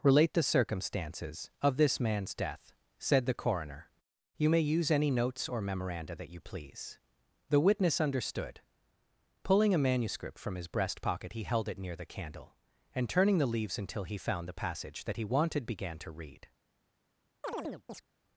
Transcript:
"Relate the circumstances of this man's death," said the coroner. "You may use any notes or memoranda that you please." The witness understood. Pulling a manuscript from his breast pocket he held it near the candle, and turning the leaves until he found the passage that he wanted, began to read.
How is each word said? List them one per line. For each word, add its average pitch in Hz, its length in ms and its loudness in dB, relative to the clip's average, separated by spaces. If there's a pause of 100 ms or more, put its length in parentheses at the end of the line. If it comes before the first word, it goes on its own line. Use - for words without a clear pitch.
"Relate 143 300 8
the 165 100 4
circumstances 87 1080 -2 (100)
of 135 160 2
this 147 220 4
man's 107 340 0
death," 76 400 -6 (240)
said 131 300 2
the 123 80 0
coroner. 78 560 -4 (440)
"You 151 140 2
may 165 120 4
use 156 280 2
any 147 220 4
notes 123 360 0
or 120 140 -2
memoranda 90 540 -2
that 82 160 -10
you 87 100 -10
please." - 580 -10 (500)
The 147 100 6
witness 180 420 2
understood. 131 600 -2 (840)
Pulling 202 320 4
a 151 80 4
manuscript 123 560 0
from 95 160 -4
his 87 120 -6
breast - 360 0
pocket 90 300 -2
he 113 100 -6
held 113 260 0
it 98 80 -6
near 90 180 -6
the 85 120 -10
candle, 78 480 -10 (400)
and 127 120 0
turning 196 300 4
the 151 80 4
leaves 113 320 -2
until 101 260 -4
he 92 140 -6
found 90 320 -2
the - 140 -8
passage 82 420 -6
that 107 140 -4
he 113 80 -2
wanted, 139 400 0
began 90 320 -6
to - 120 -10
read. 78 380 -12 (1900)